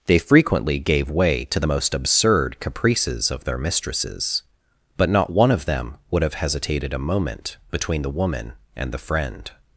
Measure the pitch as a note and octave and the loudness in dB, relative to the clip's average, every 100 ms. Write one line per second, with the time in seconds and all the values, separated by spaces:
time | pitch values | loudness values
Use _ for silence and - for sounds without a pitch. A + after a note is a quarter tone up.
0 | - E2+ - D3+ D#3 D#2+ C2 C#2+ C#2+ D2 | 4 2 8 6 6 0 0 -2 2 0
1 | C2+ D#2 F2+ C2 - - D#2 C#2 - C#2 | 2 2 2 2 -2 -2 0 0 -2 -4
2 | C2 - A2+ G2 B1+ - - - A#2 A#2 | 0 2 4 2 0 -4 -8 0 0 2
3 | - A#2 - C3 - B1+ D#2 - - - | -2 -4 -4 -4 -4 -2 -2 -2 -4 -6
4 | - - - - _ _ _ _ _ - | -6 -6 -6 -6 _ _ _ _ _ 0
5 | F2+ G2+ E2+ F2 B2 G2+ - C2+ A#1 - | 4 4 2 4 4 4 0 -4 -4 -12
6 | _ E2+ D#2 - D2+ D2 - D2 C2+ C2 | _ 0 0 -2 -4 -2 -2 -4 -2 -4
7 | C#2 G2 D2+ A1 - - - D#2+ - D#2+ | -2 -2 -2 -6 -12 -16 -8 -6 -2 -2
8 | C#2 D2 F#2 C2 A1+ - _ - C2 A#1 | -2 -2 -2 -2 -8 -14 _ -8 -6 -6
9 | - D#2 C#2 G1+ - - _ | -2 -2 -2 -8 -16 -20 _